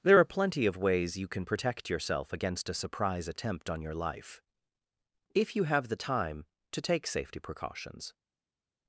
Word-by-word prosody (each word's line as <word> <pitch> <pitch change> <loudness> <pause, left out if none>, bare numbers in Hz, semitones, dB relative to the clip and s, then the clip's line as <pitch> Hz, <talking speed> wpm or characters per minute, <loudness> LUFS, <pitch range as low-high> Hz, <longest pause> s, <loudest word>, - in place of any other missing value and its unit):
There 195 +1 +12
are 175 +2 +7
plenty 180 - +3
of 95 -3 +3
ways 90 -2 +2
you 95 0 -4
can 90 0 -5
protect 115 +6 -2
yourself - - -1
against 90 -2 -2
a - - -3
surprise 90 -4 -1
attempt 85 - -5
on 80 -1 -3
your 80 0 -7
life, 85 -5 -6 0.9
if 210 +3 +2
you 200 - +5
have 145 -7 +2
the 125 +2 0
time 75 -5 -4 0.3
to - - -3
take 170 -3 +1
safety - - -3
precautions. - - -9
100 Hz, 170 wpm, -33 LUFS, -, 0.9 s, There